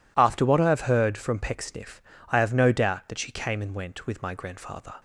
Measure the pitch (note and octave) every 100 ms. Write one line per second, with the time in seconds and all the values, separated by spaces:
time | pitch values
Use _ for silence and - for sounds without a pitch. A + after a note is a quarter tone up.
0 | _ - A#2 - C3 D3 E3 D3+ - A#2+
1 | A2 G#2 - A2 - A#2 - - G#2+ -
2 | _ - - A#2+ A2 B2+ B2+ B2 G#2+ F#2
3 | - - - - - G#2+ G2+ G2 F2+ -
4 | - G#2+ F#2 F2+ F#2 F2+ - - - -